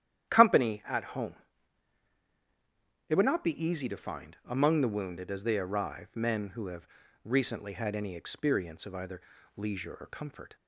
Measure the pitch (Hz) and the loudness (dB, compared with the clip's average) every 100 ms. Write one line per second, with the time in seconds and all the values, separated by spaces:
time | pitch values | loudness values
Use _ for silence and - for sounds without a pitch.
0 | _ _ _ - 226 160 117 104 - 123 | _ _ _ 8 8 8 4 -2 -4 -6
1 | - 131 107 85 _ _ _ _ _ _ | -4 -6 -6 -8 _ _ _ _ _ _
2 | _ _ _ _ _ _ _ _ _ _ | _ _ _ _ _ _ _ _ _ _
3 | _ 160 226 330 170 147 165 165 131 95 | _ 4 4 2 0 0 0 0 -2 -4
4 | - 76 76 - - 131 143 160 127 104 | -6 -8 -12 -20 -4 2 4 4 2 0
5 | 95 87 90 98 107 107 92 101 90 71 | -4 -6 -6 -4 0 0 0 -2 -2 -8
6 | 95 117 117 110 101 113 98 87 - - | -10 -4 -2 -2 -4 -6 -6 -8 -12 -20
7 | - _ 110 131 123 87 101 92 107 104 | -20 _ 0 0 0 -6 -8 -4 -4 -2
8 | 104 87 - - 147 117 85 80 104 92 | -4 -6 -8 -2 0 0 -2 -10 -10 -8
9 | 92 90 - - - - 107 95 87 - | -8 -10 -14 -20 -20 -6 -4 -4 -6 -10
10 | - - 151 - - - | -12 -10 -10 -10 -16 -18